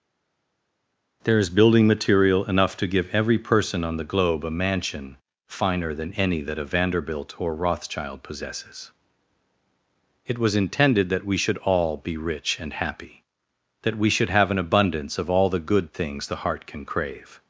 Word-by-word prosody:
There 110 -1 +4
is 95 -5 +1
building 110 +3 +7
material 100 -3 +4
enough 95 -1 +2
to 100 - -2
give 90 -1 -1
every 110 +2 +3
person 105 -6 0
on 80 0 -4
the 80 -2 -7
globe 85 -5 +1
a 80 - -4
mansion 85 -6 -3 0.3
finer 90 -4 -2
than 80 +5 -8
any 95 -6 0
that 75 +2 -6
a 75 - -4
Vanderbilt 85 -3 -2
or 85 -2 -2
Rothschild 85 0 -4
possesses. - - -10 1.3
It 120 -1 -4
was 110 -3 +1
intended 100 -1 +3
that 95 +2 -1
we 100 -1 -1
should - - 0
all 85 -5 +1
be 80 +3 -7
rich 80 +2 -3
and - - -9
happy; - - -7 0.6
that 110 -1 -2
we 110 +1 +3
should 105 -3 +2
have 100 0 +5
an 100 - 0
abundance 90 -5 +1
of - - -4
all 95 +1 +3
the 95 - 0
good 85 -1 -1
things 70 -5 -5
the - - -7
heart - - -4
can 70 -2 -13
crave. - - -6
90 Hz, 170 wpm, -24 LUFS, 80-100 Hz, 1.3 s, building